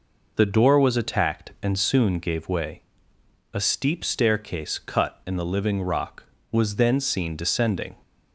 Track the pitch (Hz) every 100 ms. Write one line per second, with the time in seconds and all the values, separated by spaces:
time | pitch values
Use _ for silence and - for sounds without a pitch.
0 | _ _ _ - 104 107 127 143 135 120
1 | 113 - 82 76 - - 101 95 - 135
2 | 110 90 - 82 - 87 76 80 _ _
3 | _ _ _ _ _ 104 - - 135 170
4 | - - 113 107 - 85 76 - - 117
5 | 76 - - 92 85 98 101 101 90 78
6 | 71 - _ _ _ 113 107 104 120 135
7 | 139 - 82 80 85 - 117 92 - -
8 | _ _ _